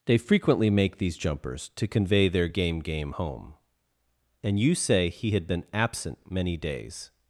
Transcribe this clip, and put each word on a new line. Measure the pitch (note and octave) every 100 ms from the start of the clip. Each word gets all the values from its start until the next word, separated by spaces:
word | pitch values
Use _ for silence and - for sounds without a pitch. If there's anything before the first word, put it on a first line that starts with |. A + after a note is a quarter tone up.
"They | - A#2
frequently | - G#3 - A#2 A2
make | G2+ G2 -
these | F#2 -
jumpers | E2+ C#2+ B1+ B1+ -
to | - A2
convey | A#2 F#2 G2+ F#2+
their | F2+ E2+
game | F#2+ F2 E2
game | D#2 D#2 D2
home, | C#2 E2 B1 - D2+ _ _ _ _ _ _ _ _
and | G#2+ G2+
you | A#2+ F3+
say | - G2 F2
he | - A2
had | G2+ E2+
been | F2 -
absent | G#2 A#2 - D#2+ B1 -
many | F#2 F2+ E2
days." | D#2+ C2 G#1+ - - _